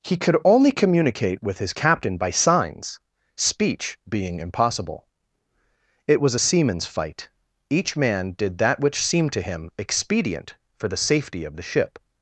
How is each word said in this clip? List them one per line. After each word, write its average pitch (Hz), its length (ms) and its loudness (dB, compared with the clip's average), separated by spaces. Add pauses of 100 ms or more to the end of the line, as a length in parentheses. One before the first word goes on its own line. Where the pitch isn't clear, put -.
He 180 140 -2
could 175 260 2
only 254 280 8
communicate 151 720 2
with 98 160 -4
his 98 140 -4
captain 147 440 0
by 92 140 -2
signs, - 680 0 (380)
speech - 640 -2 (100)
being 92 300 -4
impossible. 90 680 -2 (1000)
It 151 120 6
was 139 140 2
a 120 60 0
seaman's 120 480 2
fight. - 420 -8 (420)
Each 160 280 -2
man 98 340 0
did 92 280 -4
that 113 200 2
which 143 240 -2
seemed 160 300 0
to 101 80 -4
him 82 360 -8
expedient 110 760 -4 (240)
for 110 100 -6
the 92 140 -4
safety 135 420 -6
of 76 120 -12
the 90 80 -14
ship. - 340 -4 (240)